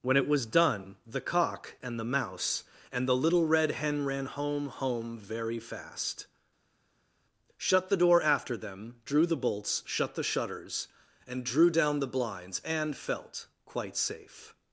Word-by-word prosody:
When 130 +2 +4
it 135 - +4
was 145 -5 +2
done, 105 - +3
the 115 - -4
Cock, 175 -1 -1
and 120 -2 -5
the 110 - -3
Mouse 135 +4 0 0.3
and 125 +1 0
the 125 - +5
little 165 +5 +4
Red 160 -1 +4
Hen 145 -1 -1
ran 135 -1 -2
home 145 +1 -3
home 115 -4 -4
very 115 +2 -4
fast, 115 - -6 1.3
shut 185 0 +3
the 200 - +3
door 175 -1 +6
after 130 -5 +2
them, 105 +5 -10
drew 150 +4 +4
the 165 -2 0
bolts, 105 -5 0
shut - - -1
the - - -2
shutters, - - -2 0.4
and 125 0 -6
drew 155 +9 +6
down 150 -3 +3
the 135 - -1
blinds 100 -8 -3
and 155 -2 -1
felt - - -6 0.2
quite - - -6
safe. - - -3
135 Hz, 160 wpm, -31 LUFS, 115-155 Hz, 1.3 s, door